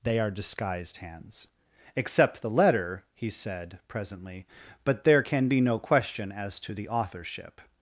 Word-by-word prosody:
"They 115 -1 +1
are 110 -2 0
disguised 95 -3 -4
hands, 80 -3 -13 0.5
except - - +3
the - - -4
letter," 95 +2 +3
he 115 - -6
said, 90 -2 -5
presently, 95 -3 -9 0.4
"but 140 - +1
there 150 -3 +8
can 135 -2 +1
be 135 0 +3
no 120 -3 +3
question 115 -8 +1
as 100 -2 -6
to 105 - -9
the 105 +1 -8
authorship. 105 -7 -6
100 Hz, 155 wpm, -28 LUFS, 90-115 Hz, 0.5 s, there